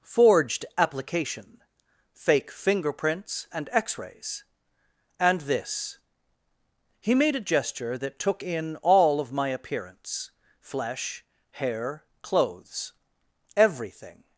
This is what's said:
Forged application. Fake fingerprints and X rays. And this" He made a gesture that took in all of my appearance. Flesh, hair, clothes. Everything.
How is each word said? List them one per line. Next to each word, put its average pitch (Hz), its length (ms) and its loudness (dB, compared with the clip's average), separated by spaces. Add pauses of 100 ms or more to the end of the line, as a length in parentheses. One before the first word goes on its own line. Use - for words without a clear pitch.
Forged 196 640 4 (120)
application. 139 840 -2 (520)
Fake - 380 0
fingerprints 165 1000 -2
and 151 200 -8
X 220 260 0
rays. - 460 -12 (760)
And 180 220 4
this" - 580 -4 (1000)
He 226 160 0
made 285 200 2
a 269 40 -4
gesture 131 580 -2
that 135 220 -8
took - 240 -2
in 160 360 -4
all 160 440 6
of 123 100 -8
my 139 180 -2
appearance. - 840 -8 (300)
Flesh, - 640 -8 (260)
hair, 127 540 -6 (180)
clothes. 110 680 -2 (600)
Everything. 120 720 0 (120)